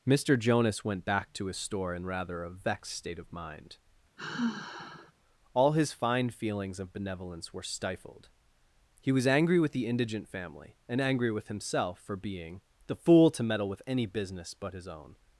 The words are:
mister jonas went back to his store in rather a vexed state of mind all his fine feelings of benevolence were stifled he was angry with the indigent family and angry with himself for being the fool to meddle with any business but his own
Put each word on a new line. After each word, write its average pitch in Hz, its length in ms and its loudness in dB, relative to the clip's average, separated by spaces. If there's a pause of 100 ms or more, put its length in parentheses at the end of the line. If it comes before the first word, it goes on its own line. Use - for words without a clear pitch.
mister 143 320 4
jonas 117 480 4
went 98 240 -2
back 98 280 -2
to 101 140 -8
his 92 100 -6
store 92 360 -4
in 87 140 -6
rather 90 380 -6
a 85 60 -10
vexed 98 420 -6
state 85 260 -10
of 85 140 -16
mind 82 460 -12 (1700)
all 135 200 6
his 156 180 2
fine 123 400 0
feelings 101 480 -4
of 92 140 -8
benevolence 92 600 -8
were 90 100 -10
stifled - 680 -8 (720)
he 135 100 0
was 131 160 4
angry 165 320 6
with 151 140 2
the 123 140 -2
indigent 117 420 -2
family 80 480 -12 (100)
and 123 140 -2
angry 127 320 0
with 104 160 -4
himself 104 500 -4
for - 160 -8
being 92 460 -8 (260)
the 131 80 -4
fool 165 360 10
to 135 120 -4
meddle 104 260 0
with 98 200 -6
any 127 180 0
business 92 480 -6
but 95 180 -10
his 92 140 -12
own 78 300 -14 (240)